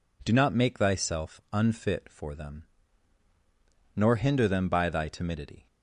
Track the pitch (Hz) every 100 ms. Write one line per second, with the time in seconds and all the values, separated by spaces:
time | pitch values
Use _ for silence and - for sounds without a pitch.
0 | _ _ - 120 139 117 127 - 98 95
1 | - 80 80 - _ 104 113 110 - 87
2 | - - 76 76 73 76 80 _ _ _
3 | _ _ _ _ _ _ _ _ _ -
4 | 110 117 135 143 107 95 92 87 87 80
5 | 78 - 85 82 73 - _ _